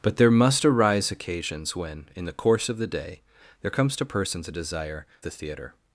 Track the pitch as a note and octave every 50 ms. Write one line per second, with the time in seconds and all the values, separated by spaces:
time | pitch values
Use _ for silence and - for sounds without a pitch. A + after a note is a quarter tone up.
0 | - - C3 - A#2+ A#2 A#2 A#2 B2 C3 C3+ - - D3+ C3 A#2 A2 G#2 G2+ G2+
1 | F#2+ - G2 - - - E2+ E2+ E2 - D#2+ D#2 D#2 - - F#2 E2+ D#2 D2+ D#2
2 | D2 _ _ F2+ F2 E2+ - - - A#2 A2+ A2 - - A#2 A2 A2+ - - D#2
3 | - E2+ - - _ _ _ _ - - _ _ - G2+ - - C3+ C#3 - -
4 | C#3 - - G2+ F#2+ - - F2 D#2+ D#2+ D#2+ E2+ E2 E2 F2 D#2+ D#2 D#2 D2+ D2+
5 | D2+ _ _ _ - E2 - - D#2 D2+ D2 D2+ - - _ _ _ _